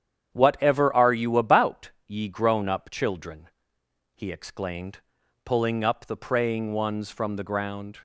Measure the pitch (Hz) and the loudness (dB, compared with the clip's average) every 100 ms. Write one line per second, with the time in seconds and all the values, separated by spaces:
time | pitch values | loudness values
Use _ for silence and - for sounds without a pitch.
0 | _ _ _ 120 135 - 147 139 143 123 | _ _ _ 4 4 6 0 4 2 4
1 | 123 117 117 117 113 170 247 - - _ | 4 4 2 0 6 4 4 -4 -20 _
2 | _ 104 107 180 113 110 98 95 - - | _ -8 -8 0 2 2 -2 -4 -6 -4
3 | 120 90 85 78 80 _ _ _ _ _ | -4 -4 -12 -16 -20 _ _ _ _ _
4 | _ _ 98 82 - - 92 87 92 - | _ _ -10 -10 -14 -10 -8 -8 -12 -16
5 | _ _ _ _ - 120 117 113 110 - | _ _ _ _ -2 0 0 0 -2 -2
6 | - 104 - 123 117 113 110 107 107 104 | -8 -12 -2 0 0 -2 -4 -4 -4 -4
7 | 104 - 107 101 95 101 101 101 101 104 | -8 -6 -6 -6 -4 -4 -4 -8 -14 -16